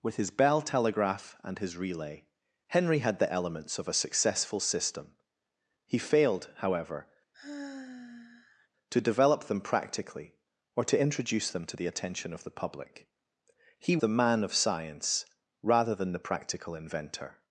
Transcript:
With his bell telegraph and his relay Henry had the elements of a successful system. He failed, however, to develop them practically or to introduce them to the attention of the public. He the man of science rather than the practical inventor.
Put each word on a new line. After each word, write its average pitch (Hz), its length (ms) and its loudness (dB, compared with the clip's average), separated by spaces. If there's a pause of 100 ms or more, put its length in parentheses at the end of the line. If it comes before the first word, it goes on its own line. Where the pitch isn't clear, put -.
With 113 120 -2
his 98 160 0
bell 143 300 4
telegraph 104 800 0
and 95 160 -8
his 87 180 -4
relay 80 480 -4 (440)
Henry 170 300 4
had 113 200 0
the 98 120 4
elements 85 460 -4
of 85 100 -6
a 85 60 -4
successful - 640 0
system. - 560 -4 (680)
He - 120 0
failed, 123 600 4
however, 82 500 -2 (1800)
to 123 100 4
develop 127 440 4
them 104 140 0
practically - 760 -4 (400)
or 117 100 2
to - 140 4
introduce 131 500 0
them 85 160 -6
to - 120 -10
the 87 100 -2
attention 90 460 -6
of 78 100 -12
the - 140 -12
public. - 520 -8 (680)
He 175 200 2
the 113 100 4
man 117 340 4
of 98 100 -4
science 80 720 -2 (380)
rather 117 320 4
than 92 160 -2
the 87 160 -6
practical 85 480 -4
inventor. 78 760 -8